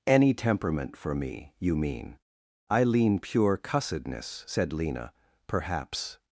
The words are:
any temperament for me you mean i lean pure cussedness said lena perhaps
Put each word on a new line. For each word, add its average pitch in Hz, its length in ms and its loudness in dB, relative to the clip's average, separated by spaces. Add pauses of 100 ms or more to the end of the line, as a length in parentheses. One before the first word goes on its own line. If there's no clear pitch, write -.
any 135 260 6
temperament 92 640 -2
for 76 160 -4
me 65 460 -6
you 87 160 2
mean 69 420 -4 (520)
i 113 140 4
lean 117 360 4
pure 101 380 2
cussedness 64 880 -6
said 85 260 -2
lena 71 400 -4 (340)
perhaps 85 720 -6 (180)